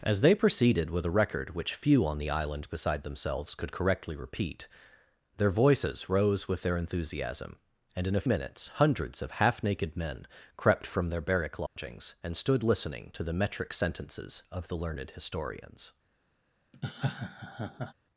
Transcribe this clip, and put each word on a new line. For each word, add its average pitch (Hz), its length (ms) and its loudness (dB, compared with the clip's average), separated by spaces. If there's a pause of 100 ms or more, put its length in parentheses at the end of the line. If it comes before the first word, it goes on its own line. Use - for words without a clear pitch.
As 101 180 2
they 156 120 8
proceeded 120 560 4
with 82 160 0
a 85 60 2
record 82 420 2
which - 220 -4
few 139 320 6
on 76 100 0
the 73 140 -2
island 73 400 -2
beside 73 320 0
themselves 73 500 -4
could - 180 -6
correctly 90 440 0
repeat, 73 520 -6 (720)
their 104 140 4
voices 110 580 2
rose 98 380 2
with 92 160 -2
their 87 120 2
enthusiasm, 78 840 -4 (380)
and 92 120 0
in 95 80 2
a 98 120 2
minutes 85 520 0
hundreds 110 460 2
of - 220 -2
half 117 180 2
naked 98 360 -2
men 78 320 -6 (260)
crept - 320 4
from 90 220 0
their 82 120 -2
barrack 85 380 0
lodgings - 640 -10
and 85 140 -4
stood 131 260 2
listening 73 500 0
to - 100 -8
the 82 100 -2
metric - 400 -2
sentences - 800 -4
of 92 160 -8
the 87 100 -4
learned 80 340 -6
historians. - 840 -8 (2250)